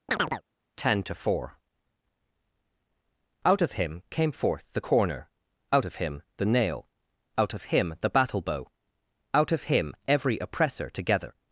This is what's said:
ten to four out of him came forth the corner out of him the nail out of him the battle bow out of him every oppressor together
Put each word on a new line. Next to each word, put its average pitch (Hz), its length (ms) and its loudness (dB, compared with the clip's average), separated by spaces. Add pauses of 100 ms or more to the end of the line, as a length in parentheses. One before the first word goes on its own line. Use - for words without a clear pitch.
(760)
ten 104 280 2
to 95 100 -6
four 82 440 -4 (1900)
out 190 160 4
of 160 120 0
him 85 360 -2
came 160 220 0
forth 85 320 0 (100)
the 110 80 -2
corner 92 480 2 (440)
out 139 140 2
of 90 120 -8
him 73 260 -4 (140)
the 98 100 -2
nail 104 420 0 (480)
out 107 180 0
of 101 100 -8
him 92 360 0
the 107 100 -2
battle 127 320 0
bow 73 260 -4 (680)
out 151 180 2
of 156 120 -2
him 87 300 0 (140)
every 139 300 2
oppressor - 520 -2
together 92 480 -2 (140)